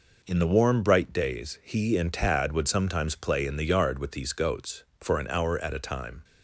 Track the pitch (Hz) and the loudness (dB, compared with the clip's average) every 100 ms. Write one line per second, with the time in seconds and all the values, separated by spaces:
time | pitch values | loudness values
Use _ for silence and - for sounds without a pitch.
0 | _ _ - 90 85 101 120 123 98 92 | _ _ -2 2 4 6 6 4 6 4
1 | - 90 67 60 73 - - 110 110 98 | 4 -2 -2 -4 -10 -14 -6 -2 0 0
2 | 82 - 101 73 71 78 73 101 95 85 | 0 0 0 2 0 -2 0 0 0 0
3 | 78 - - 73 69 71 78 92 76 67 | -2 -4 -2 0 -2 -4 0 2 2 -2
4 | 69 71 65 - 80 50 - - _ _ | -6 -6 -8 -4 -2 -2 -10 -16 _ _
5 | - 78 67 85 82 85 78 71 - 65 | -2 -2 0 -2 0 -2 -4 -8 -6 -8
6 | 60 67 - _ | -8 -14 -20 _